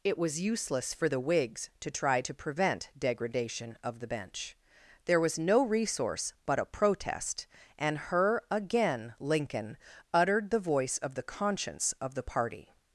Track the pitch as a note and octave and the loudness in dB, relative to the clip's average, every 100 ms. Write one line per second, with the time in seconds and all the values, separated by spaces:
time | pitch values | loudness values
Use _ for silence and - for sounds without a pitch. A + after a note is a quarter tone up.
0 | G3+ D#3+ E3+ D3+ G3 A3+ - C3 - - | 0 0 0 0 -2 -2 0 -2 -2 -2
1 | D#3+ C3+ C3 E3+ A#2+ - - _ D3 - | 0 0 2 2 2 -6 -14 _ -8 -2
2 | C#3+ B2+ - C#3 D#3 C#3+ F#3+ A2+ - C3+ | 2 2 0 -6 -6 0 2 0 -6 -2
3 | C3 A#2 A#2 B2 A#2 - A#2 A2+ B2+ A#2 | -2 0 -2 -2 -4 -6 -10 -8 -8 -8
4 | A#2 A#2 F#2+ - - - _ - - - | -8 -8 -8 -10 -12 -14 _ -20 -20 -10
5 | - E3+ E3 D#3+ E3 A3+ B3+ A3 G#3+ - | 2 4 4 0 4 4 6 2 0 -2
6 | A2+ E2 - _ - C3+ - - G#3 F#3+ | -2 -2 -6 _ -2 0 -2 2 2 2
7 | - - - - - - - - D3+ D3+ | -2 -4 -6 -8 -12 -20 -20 -4 -2 -2
8 | - F3+ G3 A3+ _ G#3 G3 A#3 G3+ B2+ | 0 2 4 2 _ -6 0 2 2 0
9 | A2+ - C#3 D#3 C#3 A#2 G#2+ - - - | -6 -8 0 0 0 -4 -6 -12 -18 -20
10 | _ E3+ F3+ G#3 G#3 A3+ F3 C#3 C3 - | _ 2 4 2 2 0 2 2 2 -2
11 | C3+ C3+ - - G3+ G3 - D2 - - | -4 -6 -8 -2 -2 0 -4 -4 -4 -2
12 | C3 C3+ - C3 A#2 G#2 - _ _ | -6 -6 -4 -2 -2 -4 -16 _ _